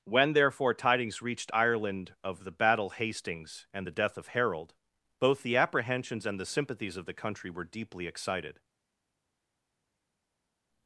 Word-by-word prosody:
When, 135 +5 +5
therefore, 140 -3 +5
tidings 120 -5 +2
reached 120 -1 -5
Ireland 110 -5 +1
of 95 -1 -7
the 95 - -10
battle 110 -3 +4
Hastings 90 -8 -6
and 100 -2 -7
the 90 - -8
death - - 0
of - - -12
Harold, - - -1 0.5
both 135 +1 +4
the 125 0 +2
apprehensions 125 -2 +1
and 100 -2 -3
the 95 - -5
sympathies 115 -10 -3
of 95 -3 -9
the - - -8
country 95 - -7
were 90 -1 -9
deeply 90 -3 -9
excited. - - -5
110 Hz, 145 wpm, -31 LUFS, 95-125 Hz, 0.5 s, When